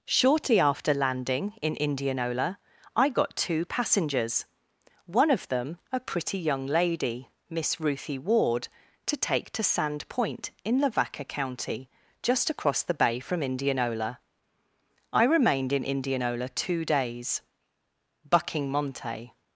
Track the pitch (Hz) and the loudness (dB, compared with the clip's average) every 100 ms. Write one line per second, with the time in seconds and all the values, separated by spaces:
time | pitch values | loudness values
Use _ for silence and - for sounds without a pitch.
0 | - - 254 302 - 214 147 139 - 139 | -2 2 4 4 4 4 4 2 0 2
1 | 135 131 127 131 202 - 156 156 151 135 | 2 0 -2 -2 -2 -4 -4 -2 -2 0
2 | 139 131 123 123 147 196 _ _ - - | -2 -2 -2 0 -2 -4 _ _ -6 2
3 | 277 226 - - - 160 170 - 240 202 | 2 2 0 -2 -2 -2 0 -2 0 2
4 | 156 135 117 - - _ _ _ _ _ | 2 0 0 -4 -6 _ _ _ _ _
5 | - 190 320 240 - 123 127 170 _ 254 | -2 2 4 2 0 -2 -2 -8 _ -6
6 | - 175 - 190 160 135 135 156 180 165 | -2 -4 -2 -2 0 0 0 2 2 0
7 | 127 120 131 _ _ 165 156 - 156 139 | -2 -4 -10 _ _ -4 -4 0 0 -2
8 | - 135 160 226 139 120 - _ _ _ | -4 -4 0 2 2 0 -4 _ _ _
9 | - - - 135 - - 214 - 151 151 | -6 -4 0 -2 -2 -4 -2 0 -2 -2
10 | - - 196 127 - _ - 254 277 - | -4 -2 -2 -2 -10 _ 0 2 2 2
11 | 120 - 139 - 135 127 - 117 131 _ | 0 -4 -8 -4 -4 -4 -6 -6 -8 _
12 | _ _ - 254 - - 147 135 - 160 | _ _ 0 0 0 0 0 0 -4 0
13 | 123 120 - 170 135 131 139 131 120 113 | 2 0 -4 -2 0 0 0 0 0 0
14 | 110 127 _ _ _ _ _ _ _ _ | -4 -6 _ _ _ _ _ _ _ _
15 | _ 208 247 320 208 135 131 139 135 139 | _ 2 4 6 4 2 2 0 0 -2
16 | 131 131 123 120 127 - - 170 160 143 | 0 0 0 -2 -4 -6 -2 -2 0 0
17 | 123 120 120 - _ _ _ _ _ _ | 0 -6 -6 -6 _ _ _ _ _ _
18 | _ _ - 170 - 156 139 143 143 127 | _ _ 2 2 2 -4 -2 -2 -2 -6
19 | 120 113 120 _ _ | -8 -8 -12 _ _